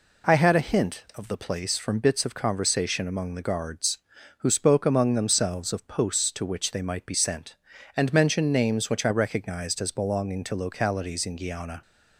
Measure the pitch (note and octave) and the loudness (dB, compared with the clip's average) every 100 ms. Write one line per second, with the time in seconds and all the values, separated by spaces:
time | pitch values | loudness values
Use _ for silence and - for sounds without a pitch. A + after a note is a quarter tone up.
0 | _ _ - D#3+ F3 E3+ - G#3 F#2+ - | _ _ 2 6 6 4 2 0 0 -4
1 | - - G#2+ G2 - F2 F2+ - - A2 | -16 -16 -8 -8 -4 -4 -2 -4 -2 2
2 | C#3 - A#2+ - A#2 G2 F#2+ - F2+ - | 2 2 -6 -2 -2 0 0 0 0 -2
3 | F#2 F#2+ F2+ F2 F2 F2 E2 E2 - - | -4 -4 -4 -4 -4 -4 -4 -4 -4 -4
4 | _ - - _ C3 - D3+ C#3+ D3+ C3+ | _ -20 -20 _ 0 4 6 4 4 2
5 | B2 A#2+ G#2+ - G2 F2+ F2 G#2 - - | 2 2 2 2 0 -2 -6 -8 -6 -2
6 | G#2 - - - F#2+ F2+ - G2 F#2 F2+ | 0 0 -2 -4 -6 -4 -4 -4 -4 -6
7 | - F2 - D#2+ - - _ - - - | -4 -2 -2 -2 -10 -20 _ -20 -6 -2
8 | C#3 D#3 D#3 E3+ D3+ C#3 A2+ A2 - A2 | 2 4 4 2 2 2 2 0 0 0
9 | A#2 G#2+ G#2+ G#2+ F#2+ F2 F2 - F#2+ - | 2 2 0 -2 -4 -6 -6 -4 -4 -2
10 | G2+ G2+ G2+ F#2 F2+ G2 F#2 - G#2+ G2 | 0 0 -2 -4 -4 -4 -4 0 0 0
11 | F2+ E2+ F#2 F2 F2+ F2 E2+ E2 _ _ | -4 -6 -6 -6 -8 -6 -8 -12 _ _
12 | _ | _